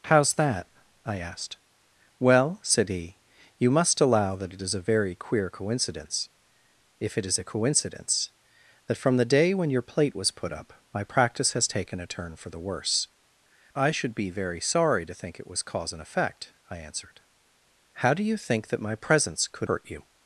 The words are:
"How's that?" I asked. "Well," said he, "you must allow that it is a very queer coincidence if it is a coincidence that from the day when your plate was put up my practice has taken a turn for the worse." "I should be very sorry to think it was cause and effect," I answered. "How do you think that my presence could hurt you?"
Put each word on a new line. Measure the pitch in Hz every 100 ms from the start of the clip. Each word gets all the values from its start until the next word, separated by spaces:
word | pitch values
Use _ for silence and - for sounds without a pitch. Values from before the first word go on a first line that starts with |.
"How's | - 156 139
that?" | - 151 95 - _ _ _
I | 113 101
asked. | 87 - - - _ _ _ _ _ _
"Well," | 127 127 143 190
said | - - 101
he, | 90 85 - _ _ - _
"you | 123
must | 147 170 -
allow | 139 110 98
that | 95 92
it | 92
is | 95
a | 104
very | 87 110 101
queer | 87 - 117 92
coincidence | - 98 123 - 78 76 - - _ _ _ _ _ _ _
if | 107 -
it |
is | 95 -
a |
coincidence | - 110 117 151 - - - - - _ _ _ _ _ -
that | 113
from | 135 127
the |
day | 117 139 175
when | 196 160
your | 127
plate | - - 147
was | 95 95
put | - 87
up | 73 - - _
my | 104
practice | 104 - 120 - 131
has | 123 -
taken | 107 87 92
a | 87
turn | - 85
for | 80 -
the | 85
worse." | 92 82 - - - _ _ _ _ _ _
"I | 143 139
should | 156 127
be | 110 98
very | 92 92 85
sorry | - 170 165 110
to | 82
think | 87 87 -
it | -
was | 90
cause | - 98 82
and | 82
effect," | - - 139 - - _ _
I | 87
answered. | 78 - - - _ _ _ _ _ _ _
"How | - 123
do | 156
you | 214 220
think | - 113 -
that | 120 107
my |
presence | 110 - 156 104 76 -
could | - 107
hurt | 82 -
you?" | 78 _ _